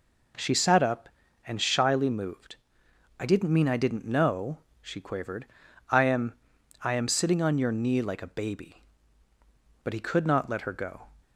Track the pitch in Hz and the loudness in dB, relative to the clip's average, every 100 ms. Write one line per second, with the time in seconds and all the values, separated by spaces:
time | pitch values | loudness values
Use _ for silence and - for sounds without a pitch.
0 | _ _ _ - - 131 - 180 123 117 | _ _ _ -10 -2 0 4 4 4 -2
1 | - _ _ _ - 110 - - 131 135 | -10 _ _ _ -10 -4 0 2 4 4
2 | 135 110 95 85 - - _ _ _ _ | 0 -2 -6 -8 -18 -20 _ _ _ _
3 | _ - 127 196 175 160 147 123 127 113 | _ -10 0 2 4 2 2 2 0 -2
4 | 113 127 156 92 107 156 _ _ - 101 | -2 2 2 0 -6 -10 _ _ -14 -14
5 | - 98 90 98 - - - - - 127 | -8 -8 -6 -10 -12 -20 -20 -20 2 4
6 | 131 127 120 - _ _ _ _ 127 123 | 4 2 -2 -8 _ _ _ _ -4 -2
7 | 120 - 170 175 160 147 123 113 120 127 | -2 0 0 2 2 2 0 0 0 0
8 | 107 95 92 - 107 101 85 - _ _ | 0 -6 -8 -6 -6 -6 -12 -20 _ _
9 | _ _ _ _ _ _ _ _ - 110 | _ _ _ _ _ _ _ _ -8 -6
10 | - 170 160 143 127 110 - 92 92 92 | -2 -2 2 0 0 -6 -6 -8 -10 -10
11 | - - _ | -20 -20 _